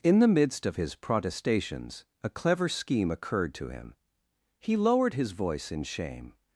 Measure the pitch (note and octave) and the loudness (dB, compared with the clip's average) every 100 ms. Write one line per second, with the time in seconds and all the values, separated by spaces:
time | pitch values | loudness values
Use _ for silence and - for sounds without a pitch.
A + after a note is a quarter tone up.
0 | E3+ G#3 A#3 E3 D3 - G2 F2 D#2 - | 6 8 8 6 4 2 -4 -2 -4 -4
1 | - A2+ F#2 - - A2 - C2 A#1+ - | -2 0 0 -4 0 0 -2 -10 -10 -14
2 | _ _ A2 - E3 F3+ F3 - - B2 | _ _ -10 -2 0 0 -2 -4 -2 0
3 | F2+ E2 - G#2 E2 - B1+ B1 A#1 - | 0 -2 -4 -4 -4 -6 -12 -12 -16 -20
4 | _ _ _ _ _ _ - A3 G#3+ B3 | _ _ _ _ _ _ -4 0 2 2
5 | B3+ B2+ A#2 F#2 F2+ D2+ - D#2+ C#2+ - | 2 0 -4 -2 -2 -2 -6 -6 -6 -6
6 | D#2+ B1 A#1+ _ _ | -8 -10 -16 _ _